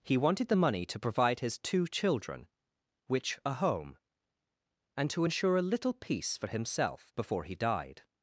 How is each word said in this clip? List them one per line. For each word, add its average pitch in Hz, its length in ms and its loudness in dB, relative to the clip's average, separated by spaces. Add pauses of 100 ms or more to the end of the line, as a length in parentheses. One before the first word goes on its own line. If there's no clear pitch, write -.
He 131 160 2
wanted 170 300 2
the 220 80 4
money 139 340 4
to - 120 -8
provide 123 420 2
his 120 180 -4
two 180 280 0
children 101 600 -2 (600)
which - 400 -2
a 139 80 -2
home 98 440 -2 (1000)
and 143 140 0
to 170 140 0
ensure 185 360 2
a 185 40 4
little 240 320 0
peace - 440 -4
for - 100 -4
himself 113 680 -2
before 101 280 -2
he 85 120 -8
died. 85 480 -2 (200)